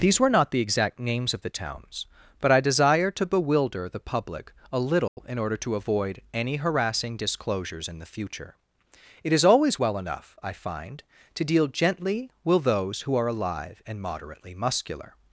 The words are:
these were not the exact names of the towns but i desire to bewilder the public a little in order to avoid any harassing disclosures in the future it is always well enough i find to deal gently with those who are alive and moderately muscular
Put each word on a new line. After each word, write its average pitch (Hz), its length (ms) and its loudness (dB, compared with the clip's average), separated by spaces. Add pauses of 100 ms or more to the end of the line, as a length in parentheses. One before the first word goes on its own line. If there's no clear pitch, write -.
these 196 180 4
were 262 120 4
not 175 180 4
the 127 120 2
exact 107 380 0
names 120 320 -2
of 104 120 -8
the - 80 -6
towns - 560 -10 (340)
but 135 100 4
i 131 80 8
desire 143 520 4
to 202 120 -4
bewilder 143 640 0
the 98 120 -10
public 87 520 -6 (220)
a 127 60 -2
little 147 480 -2
in 123 100 -8
order 107 200 -2
to 113 180 -4
avoid 101 460 -2 (120)
any 120 220 -2
harassing 120 640 -2
disclosures 95 720 -4
in 82 120 -12
the 80 80 -14
future - 480 -10 (680)
it 160 80 0
is 156 140 6
always 262 340 6
well 110 220 0
enough 82 420 -8
i 98 120 -6
find 90 500 -8 (320)
to - 80 -4
deal 156 240 4
gently 190 640 -2 (140)
with 170 180 4
those 101 380 0
who 135 160 -2
are 117 100 0
alive 90 580 -6
and 107 160 -8
moderately 80 540 -10
muscular 92 600 -4 (180)